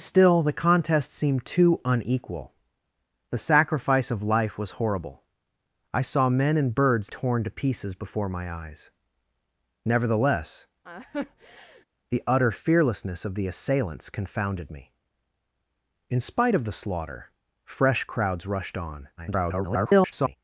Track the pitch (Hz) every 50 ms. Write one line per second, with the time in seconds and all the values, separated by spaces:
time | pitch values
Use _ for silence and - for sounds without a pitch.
0 | - - - 190 185 180 175 170 151 151 143 - - 170 175 175 165 - 165 151
1 | 139 - - - 151 147 135 127 - - - 175 180 175 170 - - 123 123 120
2 | - 110 127 123 - - 90 78 65 - _ _ _ _ _ _ _ _ _ _
3 | _ _ _ _ _ _ - 113 - - 156 147 156 - 160 135 - - 135 135
4 | 123 - 123 98 104 104 107 113 113 104 - - 107 - - - 117 110 101 92
5 | 80 73 67 _ _ _ _ _ _ _ _ _ _ _ _ _ _ _ - 123
6 | 135 - - 147 131 127 127 131 135 147 156 156 139 123 113 - 139 135 123 110
7 | 98 - - - - 123 120 117 107 104 _ - - 139 123 - - 101 90 _
8 | 101 - - 110 104 95 92 90 90 87 85 82 80 78 76 - - - _ _
9 | _ _ _ _ _ _ _ _ _ _ _ _ _ _ _ _ _ 120 117 120
10 | 120 113 113 107 123 143 123 85 78 - - - - _ _ _ _ 170 170 180
11 | 254 - - 294 285 _ _ _ - - - - - - - - _ _ _ _
12 | _ _ 127 123 - - 127 131 127 117 104 - - 165 165 170 160 123 104 -
13 | - 98 87 - - 104 92 104 98 92 87 - - - 139 139 117 85 76 65
14 | - - - - 98 - - 113 101 98 98 85 80 71 76 71 - _ _ _
15 | _ _ _ _ _ _ _ _ _ _ _ _ _ _ _ _ _ _ _ _
16 | _ _ 123 127 - - - - 240 247 220 165 117 107 98 - - 104 90 85
17 | 80 73 67 60 - _ _ _ _ _ _ _ _ - - - 135 135 127 -
18 | - - - 123 107 95 92 85 87 98 101 95 92 - - 95 85 80 76 73
19 | 71 - _ - 85 82 101 98 90 85 87 95 98 85 107 92 107 - 202 196
20 | 185 - - - 143 123 - _